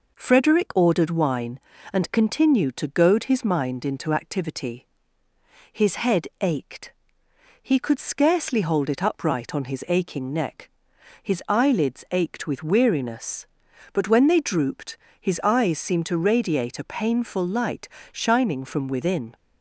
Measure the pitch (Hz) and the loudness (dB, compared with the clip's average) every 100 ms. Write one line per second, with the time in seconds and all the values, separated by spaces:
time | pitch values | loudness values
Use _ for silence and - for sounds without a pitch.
0 | _ _ - 254 302 320 - 190 175 170 | _ _ 4 4 6 2 2 2 4 4
1 | 165 165 147 127 120 127 _ - - 196 | 0 0 0 -2 -6 -10 _ -20 -6 -4
2 | 180 - 220 - 311 254 139 - 143 - | -2 0 0 2 2 4 0 -2 -6 2
3 | 170 220 - 262 214 175 127 127 143 135 | 4 4 2 -2 0 0 -2 -4 -4 -4
4 | 156 156 - 190 165 - 127 117 _ _ | -2 -4 -2 -6 -6 -6 -8 -10 _ _
5 | _ _ _ _ _ _ - - 208 - | _ _ _ _ _ _ -20 0 0 0
6 | 240 196 - _ 185 151 _ - - _ | 0 0 -2 _ -2 -2 _ -20 -20 _
7 | _ _ _ _ _ _ - 269 - 285 | _ _ _ _ _ _ 0 0 2 -2
8 | - - 294 349 - 233 160 156 143 139 | -2 0 2 2 0 -2 0 0 0 -2
9 | 143 - 160 127 117 147 127 135 - 180 | -2 -2 -2 -2 -4 -6 -4 -8 -2 -2
10 | 180 143 131 156 139 - - _ _ _ | -2 -6 -4 -4 -6 -8 -20 _ _ _
11 | - - - 185 - 208 277 220 139 - | -20 -14 -4 -4 0 2 4 2 0 -2
12 | - 185 170 - - 139 156 208 254 156 | -4 -2 -2 -4 -6 -4 0 2 4 2
13 | 120 113 - - - _ _ _ - - | -4 -8 -12 -12 -16 _ _ _ -6 -4
14 | 196 220 285 349 - 175 135 - - - | 2 4 6 4 2 0 0 -2 -14 -18
15 | _ _ - 175 - 240 208 156 - 175 | _ _ -4 0 2 2 2 -2 -2 -2
16 | 160 170 180 240 214 147 120 - 156 - | 0 0 2 2 2 -2 -2 -8 -12 -4
17 | 220 240 233 196 180 220 214 - - - | -2 -2 -2 -4 -2 -2 -4 -6 -12 -20
18 | - - - 240 240 131 135 151 135 131 | -18 -6 2 2 2 -2 -4 -4 -2 -2
19 | 160 180 113 - _ _ | -2 -2 -6 -14 _ _